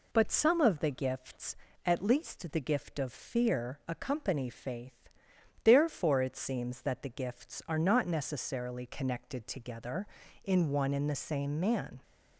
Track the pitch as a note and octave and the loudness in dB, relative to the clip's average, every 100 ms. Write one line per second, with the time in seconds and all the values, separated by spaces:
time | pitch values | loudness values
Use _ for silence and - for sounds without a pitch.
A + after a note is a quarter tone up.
0 | _ A3+ G#3+ - D4+ E4+ C4+ D#3+ D3+ C3 | _ 0 2 2 2 4 4 4 -2 0
1 | C3 C3 - - - - - - - F3 | -2 -2 -8 -14 -14 -14 -18 -6 0 0
2 | G#3 C#4+ - - D#3 D#3+ C3 C#3+ - - | 4 2 0 -12 -4 -4 -2 -2 -2 -6
3 | C3 - - A#3 A#3+ C3+ A#2+ C3+ - E3+ | -6 -6 -4 0 2 0 -2 -8 -10 -8
4 | - D4+ - D3+ B2+ - C3+ A#2+ B2 _ | -4 -2 0 -2 -2 -6 -8 -8 -10 _
5 | - _ _ - - - - B3+ D#4+ - | -20 _ _ -20 -20 2 8 8 6 2
6 | E3 C3+ C3 - - C3 B2 B2 C#3+ B2+ | 2 2 0 -4 -6 -4 -4 -4 -4 -4
7 | C3+ - B2+ - - - - D#3 E3+ A#3+ | -6 -6 -6 -8 -16 -14 -4 0 2 2
8 | F3 E3 - C#3 - B2+ B2 B2 B2 - | 2 -2 -2 -6 -4 -6 -4 -8 -8 -4
9 | C3 A#2+ _ B2+ - C3 A#2+ A2+ B2 D3 | -2 -2 _ -10 -8 -10 -10 -10 -6 -6
10 | G#3 - - - - F3+ D#3+ C#3+ C#3 C#3 | -6 -14 -20 -12 0 2 2 2 2 0
11 | D3 C#3+ - C#3+ C#3 D3 F#3+ A3+ - B2+ | 0 -2 -4 -4 -2 0 0 0 -4 -14
12 | _ _ _ | _ _ _